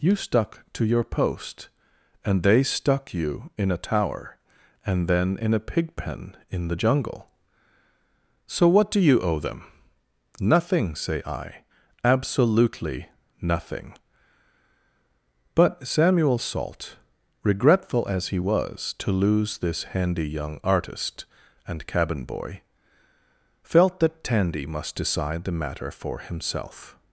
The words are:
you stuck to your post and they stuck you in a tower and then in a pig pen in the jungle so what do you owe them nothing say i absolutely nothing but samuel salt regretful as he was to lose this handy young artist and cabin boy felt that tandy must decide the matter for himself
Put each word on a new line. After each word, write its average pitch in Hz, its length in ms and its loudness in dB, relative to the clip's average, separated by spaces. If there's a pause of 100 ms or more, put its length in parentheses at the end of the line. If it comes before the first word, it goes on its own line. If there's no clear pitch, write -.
you 190 120 4
stuck - 580 -2
to 117 120 0
your 117 180 2
post - 640 -4 (560)
and 95 160 2
they 104 220 6
stuck - 500 -2
you 78 420 -4
in 98 140 0
a 87 140 -2
tower - 560 -4 (440)
and 90 240 0
then 90 300 2
in 110 160 0
a 110 140 -2
pig 165 280 -2
pen - 400 -8 (140)
in 87 200 -4
the 85 60 0
jungle 120 540 -2 (1200)
so - 200 2
what 202 220 6
do 208 100 0
you 147 200 6
owe 82 200 0
them - 220 -6 (800)
nothing 117 560 2
say 76 300 -4
i - 400 -10 (360)
absolutely 120 1080 2 (320)
nothing - 520 -4 (1600)
but 170 320 4
samuel 156 520 2
salt - 580 -8 (480)
regretful 120 640 2
as 92 200 -2
he 90 120 -2
was 90 600 -4
to - 120 -4
lose 104 480 2
this - 240 -4 (120)
handy 87 340 0
young 76 340 -6
artist - 640 -2 (420)
and 82 220 -8
cabin 82 340 0
boy 57 400 -10 (1000)
felt 180 340 4
that - 240 0
tandy 85 420 0
must 76 300 -8
decide 82 480 -4
the 87 160 -4
matter 69 320 -6
for 64 300 -8
himself - 760 -10 (160)